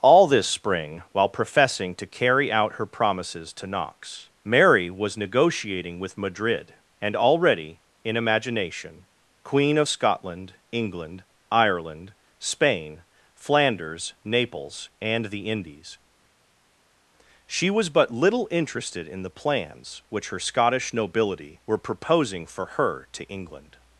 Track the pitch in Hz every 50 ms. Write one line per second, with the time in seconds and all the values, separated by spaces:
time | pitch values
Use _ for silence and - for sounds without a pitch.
0 | - 131 160 185 202 151 139 110 95 - - - - 104 92 85 78 73 80 85
1 | - _ - 101 98 104 - - 113 - - 151 139 127 - - 98 90 87 -
2 | 101 92 - - 123 123 127 135 143 - 110 110 107 107 - - 110 95 - -
3 | 117 104 95 90 87 - - 85 82 - - - - 95 98 95 78 - - _
4 | - - - - - _ _ _ _ 104 117 135 185 185 139 101 90 87 92 95
5 | 104 104 - 110 101 92 107 127 160 170 - - - 107 95 92 85 87 87 87
6 | 95 92 - - 98 98 90 92 107 117 110 - - - - _ _ _ _ _
7 | 104 107 104 90 117 127 156 170 175 165 117 87 78 78 80 _ _ _ _ _
8 | _ 113 110 117 117 113 110 110 110 123 117 110 95 82 - - - 82 80 85
9 | 92 _ _ _ _ _ _ _ _ - 139 139 143 147 151 151 151 - - -
10 | - 110 95 - - 95 85 90 92 92 - _ _ _ - 117 113 101 90 87
11 | 82 78 90 90 - _ _ _ _ _ 107 117 113 104 92 85 82 82 78 78
12 | 90 98 - _ _ _ _ _ - - - _ 160 143 113 85 78 76 78 90
13 | _ _ _ _ _ _ _ _ - - 143 147 143 135 110 87 82 78 80 82
14 | - - - _ _ 104 113 123 123 104 - 76 71 73 - - - - _ _
15 | 104 110 113 117 110 101 104 101 90 107 113 107 90 80 71 76 80 - - _
16 | _ _ _ _ _ _ _ _ _ _ _ _ _ _ _ _ _ _ _ _
17 | _ _ _ _ _ _ _ _ _ _ - - 170 190 202 226 214 170 139 165
18 | 135 - 120 117 160 196 220 247 220 - 170 170 160 - - 120 - - - 87
19 | 82 76 92 95 92 92 _ - - 147 147 120 85 73 69 - - - - -
20 | _ _ 110 104 - - - 90 - - - 127 120 117 127 127 - - - 117
21 | 110 92 - 113 110 101 92 78 76 73 80 _ _ - 107 107 - - 110 -
22 | - - 165 170 147 104 98 87 80 - - - 92 - - - 139 104 73 65
23 | - _ - - 82 - 98 95 90 82 78 69 73 76 - _ _ _ _